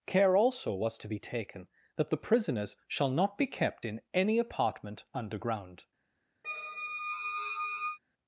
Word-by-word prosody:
"Care 190 0 +6
also 250 - +4
was 115 +4 -1
to 105 - -10
be 105 -1 -4
taken 100 -5 -7 0.3
that 155 -1 +1
the 155 - +2
prisoners 150 - +1
shall 140 -2 +2
not 195 +9 +2
be 280 - +3
kept 180 - -1
in 110 -1 -4
any 205 +5 +4
apartment 105 - -1
underground." 105 -6 -5
130 Hz, 125 wpm, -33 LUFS, -, 0.3 s, Care